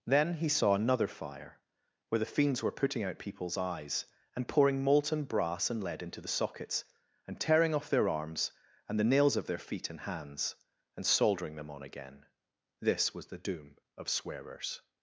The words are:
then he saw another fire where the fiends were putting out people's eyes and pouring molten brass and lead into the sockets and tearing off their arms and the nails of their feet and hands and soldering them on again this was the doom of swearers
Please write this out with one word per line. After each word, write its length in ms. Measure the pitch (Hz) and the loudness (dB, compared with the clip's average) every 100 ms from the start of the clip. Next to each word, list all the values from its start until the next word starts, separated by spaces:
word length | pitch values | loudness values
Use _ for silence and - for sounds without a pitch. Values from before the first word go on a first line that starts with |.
then 300 | - 139 160 | 4 4 4
he 140 | 165 156 | 0 0
saw 240 | - 107 | 2 4
another 340 | 98 117 127 101 | 4 4 2 0
fire 540 | - 73 71 73 - _ _ _ _ _ | -2 -10 -8 -14 -16 _ _ _ _ _
where 100 | 113 | 0
the 60 | |
fiends 380 | 110 - 143 127 | 0 2 2 2
were 80 | 107 | -2
putting 320 | - 135 - | 0 0 0
out 160 | 98 87 | -4 -4
people's 380 | 104 - 87 - | -8 -6 -4 -2
eyes 480 | 92 82 76 - - _ _ | -2 -4 -6 -8 -8 _ _
and 120 | - 127 | -6 2
pouring 360 | - 139 135 | 4 4 4
molten 400 | 139 147 143 156 | 4 4 4 -2
brass 460 | 143 110 85 90 - | 0 0 0 0 -2
and 140 | 117 | -2
lead 180 | 95 80 | -2 -4
into 200 | 87 - | -6 -8
the 60 | 82 | -6
sockets 560 | - 110 - 151 - - _ _ _ - | -2 -2 -4 -6 -6 -6 _ _ _ -12
and 120 | 98 | -6
tearing 360 | - 156 165 | 4 6 6
off 140 | 151 - | 2 2
their 200 | 131 101 | 2 4
arms 420 | 78 78 80 - _ _ _ - | 2 -2 -4 -6 _ _ _ -4
and 120 | 107 | 2
the 60 | |
nails 320 | 110 135 143 113 | 4 6 6 4
of 100 | 92 | -2
their 120 | 85 | -4
feet 300 | - 92 - | -4 -6 -6
and 120 | 82 | -6
hands 560 | - 85 73 71 - - _ _ _ | -6 -6 -6 -6 -6 -8 _ _ _
and 100 | - | -6
soldering 500 | 95 - 117 95 82 | -2 2 2 2 -4
them 140 | 78 76 | -8 -10
on 140 | 71 | -10
again 420 | 69 69 67 71 - _ _ _ _ _ | -10 -10 -12 -16 -20 _ _ _ _ _
this 340 | 110 92 - | 0 2 -2
was 140 | 90 - | -4 -10
the 100 | 90 | -6
doom 400 | - 85 73 73 _ - | -4 -4 -8 -20 _ -12
of 100 | 87 | -6
swearers 760 | - 85 71 69 65 - - _ _ | -4 -4 -8 -10 -10 -8 -10 _ _